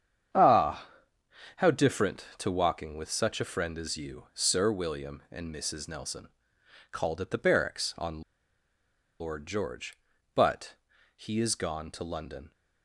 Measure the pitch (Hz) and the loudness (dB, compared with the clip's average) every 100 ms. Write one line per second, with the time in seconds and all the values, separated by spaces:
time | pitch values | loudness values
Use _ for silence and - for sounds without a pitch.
0 | _ _ _ - 160 110 76 - - - | _ _ _ 6 8 8 4 -4 -14 -20
1 | _ _ _ - - - 185 135 139 - | _ _ _ -20 -20 4 4 6 2 4
2 | 98 - - - 104 90 87 - 78 76 | 0 0 -16 -6 -2 2 2 2 -8 -10
3 | 78 - 110 - - - 85 80 80 80 | -6 -2 -2 -2 -4 -4 -4 -6 -6 -8
4 | 71 62 - - - 90 107 95 85 73 | -8 -12 -16 -2 0 2 2 2 -2 -4
5 | 71 73 _ 80 82 76 - 78 73 76 | -8 -12 _ -10 -10 -6 -8 -8 -8 -8
6 | - - - _ _ _ _ - _ - | -8 -10 -14 _ _ _ _ -20 _ -4
7 | 85 80 92 113 180 123 - - - - | -4 -2 -4 0 4 4 2 -4 -8 -4
8 | 82 78 - _ _ _ _ _ _ _ | -8 -8 -14 _ _ _ _ _ _ _
9 | _ _ 82 76 76 104 78 60 - - | _ _ -8 -8 -6 -4 -4 -8 -14 -16
10 | _ _ _ - 92 - - - _ _ | _ _ _ 4 4 2 -12 -20 _ _
11 | _ _ - 110 113 - 87 78 80 - | _ _ -4 -2 0 -2 -4 -4 -10 -10
12 | 85 82 76 69 76 _ _ _ | -8 -8 -8 -14 -16 _ _ _